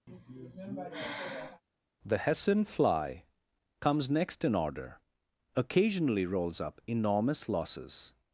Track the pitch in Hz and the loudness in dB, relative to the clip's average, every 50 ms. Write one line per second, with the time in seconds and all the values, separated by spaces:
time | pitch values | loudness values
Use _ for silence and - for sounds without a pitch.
0 | _ - 120 113 117 123 127 131 127 123 - 185 190 202 196 185 180 175 - - | _ -20 -20 -20 -18 -18 -16 -16 -14 -14 -14 -12 -10 -8 -8 -8 -8 -8 -8 -6
1 | - - - - 185 175 - - - - - - _ _ _ _ _ _ _ _ | -6 -6 -6 -6 -6 -6 -6 -8 -8 -10 -14 -20 _ _ _ _ _ _ _ _
2 | _ 104 110 98 - 143 160 - - 202 202 208 208 - - - 147 107 85 78 | _ -2 -2 0 2 0 0 2 2 2 4 4 2 0 2 4 4 4 4 4
3 | 76 69 65 87 - _ _ _ _ _ _ _ _ _ _ _ - 147 143 151 | 0 -2 -6 -10 -14 _ _ _ _ _ _ _ _ _ _ _ 2 2 2 4
4 | 135 127 143 156 180 - - - - 147 107 90 80 76 67 65 64 64 64 - | 2 2 2 2 2 0 -2 -2 0 2 2 2 0 0 -4 -6 -10 -10 -14 -18
5 | _ _ _ _ _ _ _ _ _ _ _ 131 123 _ - 180 202 226 196 185 | _ _ _ _ _ _ _ _ _ _ _ -2 -2 _ 2 4 4 4 2 2
6 | 160 135 110 101 92 87 98 92 87 85 85 - 82 76 - - _ - 117 117 | 2 2 4 2 2 2 0 0 0 0 -2 -4 -6 -6 -8 -10 _ -2 0 2
7 | 107 104 101 104 110 131 151 - - - 101 85 80 - - 78 64 - - - | 2 4 4 4 2 2 0 0 -2 0 -2 -2 -2 -2 -6 -10 -10 -10 -12 -12
8 | - - _ _ _ _ | -12 -14 _ _ _ _